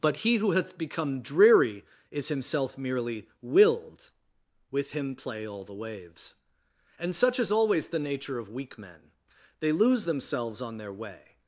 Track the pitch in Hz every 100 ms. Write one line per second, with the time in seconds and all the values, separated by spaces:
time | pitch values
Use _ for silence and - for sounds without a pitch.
0 | 151 151 226 233 208 180 - - 160 -
1 | 147 135 120 147 220 214 123 101 _ _
2 | _ 147 - 143 123 147 135 - 131 127
3 | 120 113 - _ 120 156 202 110 80 80
4 | - _ _ _ _ _ _ 135 139 151
5 | 139 131 131 110 110 101 98 101 110 107
6 | 87 82 - _ _ _ _ _ _ _
7 | 175 175 254 247 185 214 220 175 - 165
8 | 147 139 - 127 101 120 135 - 95 82
9 | 73 _ _ _ _ _ 156 160 233 254
10 | 170 143 - 135 117 110 120 113 104 98
11 | 107 85 - _